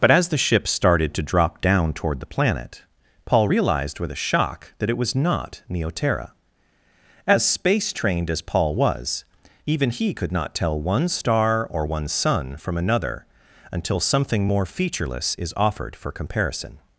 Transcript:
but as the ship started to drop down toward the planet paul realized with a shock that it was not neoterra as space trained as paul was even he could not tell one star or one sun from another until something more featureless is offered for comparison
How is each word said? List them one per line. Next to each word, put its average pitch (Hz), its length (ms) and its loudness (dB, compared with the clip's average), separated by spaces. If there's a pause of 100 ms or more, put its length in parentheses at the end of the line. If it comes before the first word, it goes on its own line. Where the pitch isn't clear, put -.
but - 100 6
as 175 180 6
the 151 80 0
ship - 300 2
started 82 460 2
to - 80 0
drop 82 400 2
down 90 320 2
toward 73 260 -4
the - 140 -12
planet 85 480 -2 (440)
paul 110 220 4
realized 101 540 0
with 78 140 -4
a 71 100 -8
shock 104 560 -2
that 104 100 0
it 117 80 0
was 120 200 -2
not 135 520 -2
neoterra 87 640 -2 (960)
as 117 180 4
space - 480 0
trained 85 380 0
as 82 100 -2
paul 82 360 0
was 80 480 -2 (420)
even 139 240 2
he 196 240 -2
could 85 180 -4
not 82 220 -2
tell 78 260 0
one 101 280 0
star 113 600 0
or 80 160 -2
one 78 240 -2
sun 73 500 -2
from 85 200 -4
another 85 480 -2 (460)
until 90 280 -2
something 117 480 0
more 101 220 2
featureless 78 720 -4
is 85 180 -6
offered 101 380 -2
for - 160 -8
comparison 76 680 -4 (200)